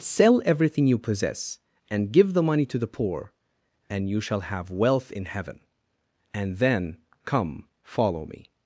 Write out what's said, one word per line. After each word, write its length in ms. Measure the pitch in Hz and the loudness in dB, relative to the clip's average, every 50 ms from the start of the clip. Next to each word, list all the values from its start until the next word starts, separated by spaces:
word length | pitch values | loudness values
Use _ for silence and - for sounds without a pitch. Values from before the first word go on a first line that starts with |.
Sell 400 | - - - - 208 226 247 240 - | -8 -4 2 4 6 6 6 4 4
everything 420 | 175 160 147 160 147 - - 143 | 0 2 2 2 0 2 2 2
you 100 | 131 123 | 4 2
possess 640 | 110 - - 107 101 95 71 - - - - - _ _ _ _ _ _ _ | 2 0 -4 -2 -2 -2 -4 -4 -6 -10 -12 -12 _ _ _ _ _ _ _
and 220 | 107 104 104 101 | -2 -2 -2 4
give 220 | 113 170 202 196 180 | 6 6 6 6 2
the 100 | 180 160 | 0 2
money 220 | 160 151 151 143 | 2 2 0 0
to 120 | - - | 0 -2
the 100 | 123 117 | -4 -4
poor, 440 | 110 - - 120 95 85 73 - - _ _ _ _ _ _ _ _ _ _ _ _ | -4 -4 -4 -4 -4 -4 -6 -8 -12 _ _ _ _ _ _ _ _ _ _ _ _
and 200 | 104 98 98 98 | -4 -4 -2 -2
you 120 | 101 107 | -2 -4
shall 200 | 104 - 110 101 | -2 -2 -4 -4
have 280 | 92 90 101 92 90 92 | -4 -4 -6 -6 -6 -6
wealth 420 | 90 92 110 127 135 131 127 - | -2 0 2 2 2 0 -2 -6
in 140 | - 101 92 | -10 -10 -10
Heaven; 340 | - - 101 87 - - - _ _ _ _ _ _ _ _ _ _ _ _ _ _ - | -8 -8 -8 -8 -8 -14 -16 _ _ _ _ _ _ _ _ _ _ _ _ _ _ -6
and 240 | 107 101 98 92 | -4 -4 -4 -2
then 400 | 92 123 131 127 98 90 82 80 _ _ _ _ _ _ | 0 2 2 2 0 -2 -4 -8 _ _ _ _ _ _
come, 420 | - 147 127 98 80 67 - - _ _ _ _ | -2 -2 -2 -2 -2 -6 -10 -16 _ _ _ _
follow 420 | - - - 113 101 87 80 78 | -6 -2 0 0 0 0 -4 -8
me." 260 | - - - - _ _ _ _ | -10 -14 -16 -18 _ _ _ _